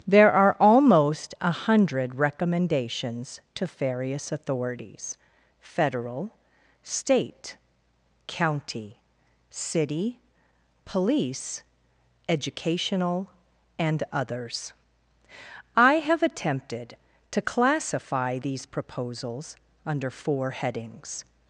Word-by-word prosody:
There 210 +2 +10
are 195 +1 +6
almost 205 - +7
a 175 - +2
hundred 150 - +2
recommendations 145 -5 -1 0.2
to 190 - -3
various 135 -2 -4
authorities 125 -7 -6 0.4
Federal, 135 - -3 0.5
State, 260 -5 -1 0.7
county, 140 - -3 0.5
city, 170 +10 -3 0.7
police, 185 - -1 0.7
educational 175 +5 -1 0.5
and 155 -3 0
others. 120 -3 -5 1.0
I 250 +5 +9
have 325 +1 +1
attempted 135 - -3 0.4
to 205 - 0
classify 240 - 0
these 135 0 -6
proposals 125 -1 -8 0.3
under 140 -4 -3
four 130 -1 -3
headings. 115 -4 -7
150 Hz, 75 wpm, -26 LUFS, 130-185 Hz, 1.0 s, There